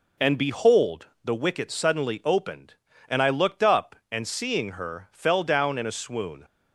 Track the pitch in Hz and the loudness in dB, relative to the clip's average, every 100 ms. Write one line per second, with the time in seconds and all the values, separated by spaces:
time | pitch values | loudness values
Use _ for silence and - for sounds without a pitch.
0 | _ _ 135 139 139 127 233 233 107 80 | _ _ 0 2 -2 4 6 6 4 -4
1 | - _ - 117 160 175 113 - 160 160 | -18 _ -6 -2 -2 -4 -8 0 0 0
2 | 131 110 147 190 110 73 - _ _ _ | -4 -2 0 0 -2 -14 -18 _ _ _
3 | _ 131 135 135 190 - 214 143 - - | _ 0 0 2 -2 2 2 2 0 -20
4 | _ 113 113 - 247 220 104 92 87 85 | _ -8 -8 -8 -4 -4 -4 -8 -10 -10
5 | 92 _ 160 185 165 147 143 135 113 - | -16 _ 0 0 0 0 0 -2 -6 -8
6 | - 120 92 71 71 _ _ | -8 -6 -8 -10 -20 _ _